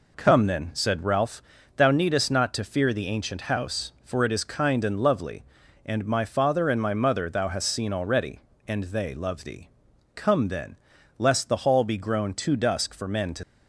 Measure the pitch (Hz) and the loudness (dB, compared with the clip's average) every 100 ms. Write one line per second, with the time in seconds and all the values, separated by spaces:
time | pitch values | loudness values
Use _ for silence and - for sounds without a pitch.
0 | _ - - 151 101 85 82 - 110 90 | _ 2 6 6 6 0 -4 -4 -2 0
1 | 98 98 117 - _ - _ - 139 139 | 0 0 0 -6 _ -20 _ 4 4 6
2 | 180 147 - 135 120 - 101 143 135 107 | 2 0 2 2 2 -2 -4 2 2 2
3 | 95 110 - 92 - 123 127 - - _ | -2 -4 -4 -8 -4 -4 -2 -8 -8 _
4 | - 127 120 110 - - 147 127 107 101 | -6 0 0 0 -4 -2 0 2 0 2
5 | 139 113 80 53 - _ - _ - 110 | 2 2 -4 -10 -18 _ -20 _ -6 -4
6 | 104 113 110 - 139 156 165 117 107 104 | -2 -2 -2 0 0 2 0 0 0 2
7 | 131 101 85 98 95 95 - - 107 95 | 0 0 -2 -2 -2 -2 -4 -2 -4 -2
8 | 90 123 78 - _ _ - 107 90 107 | 0 0 -2 -12 _ _ -6 -6 -4 -4
9 | 90 67 92 90 - 57 90 _ _ _ | -4 -4 -6 -6 -10 -14 -18 _ _ _
10 | _ - - 190 101 90 55 - _ - | _ -4 2 2 2 -4 -8 -16 _ -20
11 | _ - 123 131 - 110 139 131 113 107 | _ 0 2 2 0 0 4 4 2 -2
12 | 95 110 101 92 - 131 117 95 - - | 0 0 0 -2 0 2 2 0 -6 -6
13 | 95 107 92 82 - _ | -4 -2 -4 -6 -12 _